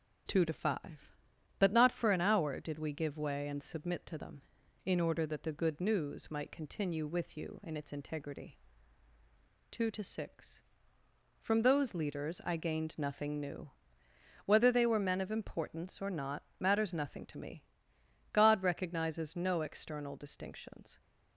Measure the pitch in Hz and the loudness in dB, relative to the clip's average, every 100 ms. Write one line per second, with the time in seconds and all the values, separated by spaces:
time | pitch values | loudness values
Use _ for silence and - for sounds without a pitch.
0 | _ _ - 190 170 156 151 - - 156 | _ _ 0 2 2 2 -2 -2 -6 -14
1 | - - _ _ _ _ 196 220 247 - | -18 -20 _ _ _ _ 4 8 6 6
2 | 226 185 180 214 151 123 156 156 151 147 | 2 4 4 4 2 -2 -4 -2 -2 0
3 | 160 147 151 143 147 143 - 156 170 175 | -2 0 -2 0 -2 -4 -4 -6 -2 -4
4 | - 156 - 139 _ _ _ _ - 180 | -4 -8 -8 -12 _ _ _ _ 0 2
5 | 165 165 160 156 165 147 165 147 190 208 | 4 2 0 -2 -4 0 0 2 0 2
6 | 147 - - 151 147 - 156 - 190 160 | 0 -6 -6 -6 -6 -8 -8 -2 -2 0
7 | 151 170 165 - 160 - 170 156 - 143 | 0 -2 -2 -6 -8 -8 -6 -6 -6 -8
8 | - 160 143 143 156 - - - - _ | -6 -6 -6 -10 -12 -18 -20 -20 -20 _
9 | - - - _ _ _ _ - 226 214 | -20 -20 -20 _ _ _ _ -2 0 0
10 | 196 - 147 - - - _ _ _ _ | -6 -6 -8 -10 -16 -16 _ _ _ _
11 | _ _ _ _ - 226 226 277 277 170 | _ _ _ _ 2 4 6 4 2 0
12 | 147 143 147 175 - 170 160 160 160 - | -2 -2 -4 -4 -4 -2 -2 -2 -2 -2
13 | 143 - 147 147 143 - 156 _ _ _ | -4 -2 -4 -2 -4 -8 -12 _ _ _
14 | _ _ - - - 214 247 240 240 220 | _ _ -20 -12 4 6 8 6 4 4
15 | 190 185 190 220 - - 143 165 185 - | 2 0 0 -2 -2 -4 -4 -4 -6 -6
16 | 196 175 135 139 _ _ 185 202 214 165 | -4 -2 -4 -6 _ _ 2 2 2 -2
17 | 147 - - 143 - - _ _ _ _ | -4 -6 -10 -10 -10 -10 _ _ _ _
18 | _ _ _ 208 214 214 185 - 170 170 | _ _ _ 6 6 6 2 -2 -4 -2
19 | 160 160 156 175 185 175 156 - - 151 | -2 -2 -4 -2 0 0 -2 -6 -8 -6
20 | 143 139 143 - 151 - - - - - | -6 -8 -8 -8 -8 -10 -14 -14 -16 -20
21 | _ _ _ | _ _ _